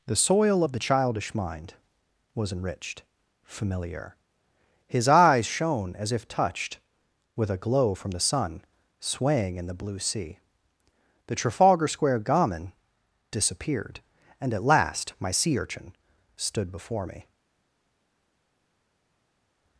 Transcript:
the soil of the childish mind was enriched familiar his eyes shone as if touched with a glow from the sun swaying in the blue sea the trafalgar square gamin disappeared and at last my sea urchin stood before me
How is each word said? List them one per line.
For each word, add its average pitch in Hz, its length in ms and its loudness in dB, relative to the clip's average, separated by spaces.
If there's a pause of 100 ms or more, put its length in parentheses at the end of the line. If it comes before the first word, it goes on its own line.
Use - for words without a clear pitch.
the 110 80 0
soil 202 480 4
of 156 100 2
the 120 80 -6
childish 127 560 0
mind 82 400 -6 (600)
was 104 180 -2
enriched 90 500 -8 (400)
familiar 90 720 -6 (720)
his 123 180 0
eyes 147 380 8
shone 113 500 -2
as 107 160 -4
if 120 160 -4
touched - 520 -4 (560)
with 107 160 0
a 95 60 -2
glow 117 360 2
from 98 180 -6
the 87 80 -6
sun 90 460 -2 (340)
swaying 117 580 -2
in 87 100 -6
the 90 80 -8
blue 98 240 -8
sea 92 400 -8 (880)
the 120 80 -4
trafalgar 165 520 4
square 131 340 0
gamin 101 520 0 (560)
disappeared - 720 -4 (400)
and 131 120 -2
at 98 100 -4
last 117 560 2
my 92 120 -4
sea 135 280 0
urchin - 340 -8 (420)
stood - 360 -4
before 98 340 -8
me 80 240 -12 (2500)